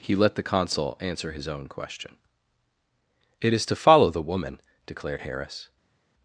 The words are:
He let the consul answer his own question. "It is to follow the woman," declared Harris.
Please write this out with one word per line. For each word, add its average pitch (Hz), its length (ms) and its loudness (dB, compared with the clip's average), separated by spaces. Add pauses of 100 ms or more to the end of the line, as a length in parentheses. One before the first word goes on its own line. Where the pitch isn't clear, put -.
He - 140 0
let 104 180 4
the 101 100 -6
consul 85 560 -2
answer 85 320 -8
his 73 160 -10
own 71 200 -8
question. - 480 -14 (1300)
"It 113 120 4
is 87 120 0
to 104 100 -2
follow 143 360 8
the 80 120 -4
woman," 78 380 -4 (260)
declared - 360 -8
Harris. - 480 -10 (540)